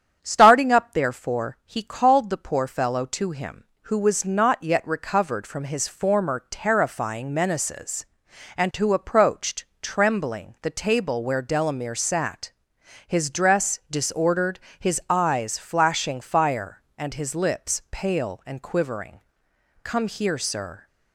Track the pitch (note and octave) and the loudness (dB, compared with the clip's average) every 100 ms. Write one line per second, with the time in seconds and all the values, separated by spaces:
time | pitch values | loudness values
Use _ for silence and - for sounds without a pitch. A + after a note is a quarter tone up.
0 | _ _ - - G#3+ B3 C4 A#3+ - D#3+ | _ _ -8 8 10 10 6 2 2 -2
1 | C3 B2 - A#2+ A#2 - _ A3+ - - | -2 -2 -4 -4 -4 -10 _ -10 -10 2
2 | B3+ C#4 G#3+ F#3 - C#3+ C3 - B2 B2+ | 6 6 2 -8 -2 -2 -2 -2 -2 -2
3 | B2+ - G3 C#3 A#2 - _ _ - G#3+ | -4 -4 -6 -6 -10 -12 _ _ -4 2
4 | G#3 G3+ F#3 G3 A3+ A#3+ D#3+ E3 - D#3 | 2 2 -2 2 2 2 0 0 0 -6
5 | - G3 E3+ A2 - C#3+ C#3 D3 - - | 0 0 0 -4 -6 -10 -8 -6 -6 -2
6 | F#3+ G#3 F3 B2+ _ - G#3 A3 D3 - | 2 2 0 -4 _ -6 0 2 0 -2
7 | A2 A2 C3+ C#3+ F#3 D#3 - - - - | -6 -6 -4 -2 0 -2 -4 -8 -12 -12
8 | - _ _ - - - F3+ - G#3+ F#3+ | -14 _ _ -20 -16 -4 -4 0 0 0
9 | - A3 F3+ - - - - _ - - | 2 4 4 2 -8 -10 -16 _ -8 0
10 | G#3 G#3+ C#3+ G#2+ E2+ - D#3+ - G#3 A#3+ | 2 2 -4 -8 -12 -8 -8 -4 0 0
11 | E3+ A#2+ A#2+ C3 B2+ D3+ D#3 C3+ A#2+ A#2 | 0 -4 -2 -4 0 0 0 -2 -6 -4
12 | - F3 B2 - - _ _ _ _ - | -4 -2 -4 -8 -16 _ _ _ _ -20
13 | _ F3 D3 D3+ F#3 G3 F#3+ - _ D3 | _ -2 -2 0 2 2 0 -6 _ -4
14 | - - E3 F3 F#3 F#3 - - F#3 E3+ | -4 0 0 2 -2 -6 -20 -4 -2 -2
15 | - F3+ E3+ C3 A2 - - E3+ D#3+ D#3 | -2 0 2 0 -2 -8 -4 2 2 2
16 | - C3 - E3 D#3 B2 G2 - _ - | -4 -6 0 2 2 0 -6 -14 _ -10
17 | D3 B2+ C#3+ D#3+ F3+ A#2 - - _ - | -10 -6 -6 -2 -2 -2 -6 -8 _ -6
18 | F#3+ F3 A#2 F2+ - C3+ - F3 C#3+ G#2+ | -2 -2 -4 -8 -12 -14 -4 -2 -2 -6
19 | F#2 - _ _ _ _ _ _ - A#3 | -10 -18 _ _ _ _ _ _ -6 -4
20 | A3 - G#3 D3 - A2 F#2+ E2 _ _ | -4 -4 -4 -2 -6 -6 -10 -14 _ _
21 | _ | _